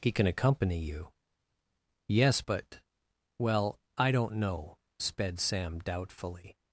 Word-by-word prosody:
He 120 - +2
can 110 -2 +3
accompany 95 -3 +2
you." 75 +1 -8 1.0
"Yes, 120 +4 +6
but... - - -5 0.6
well, 110 -3 +1 0.2
I 130 +1 +5
don't 115 -4 +1
know," 95 -8 -3 0.2
sped 90 -3 -2
Sam 90 -4 -1
doubtfully. 90 0 -8
95 Hz, 115 wpm, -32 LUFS, 90-115 Hz, 1.0 s, Yes